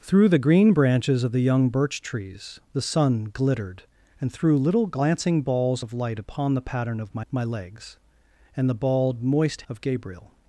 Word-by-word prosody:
Through 200 +4 +5
the 165 - +5
green 180 - +6
branches 130 - +3
of 125 - -1
the 125 +1 0
young 130 0 +3
birch 135 +3 -1
trees 100 -5 -10
the 135 - -2
sun 125 -6 0
glittered 110 -8 -3 0.4
and 130 -3 -5
threw 155 -3 +3
little 180 - +2
glancing 165 +1 0
balls 125 -1 -1
of 120 -1 -11
light 120 -2 -5
upon 140 +5 -3
the 130 - -2
pattern 120 -3 -5
of 110 -1 -12
my 110 -1 -8
my 130 -3 -2
legs, 110 -2 -9 0.6
and 130 -1 +1
the 130 - 0
bald 130 0 0
moist 145 +4 0
of 115 -3 -11
Gabriel. 95 -10 -7
130 Hz, 185 wpm, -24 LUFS, 115-145 Hz, 0.6 s, green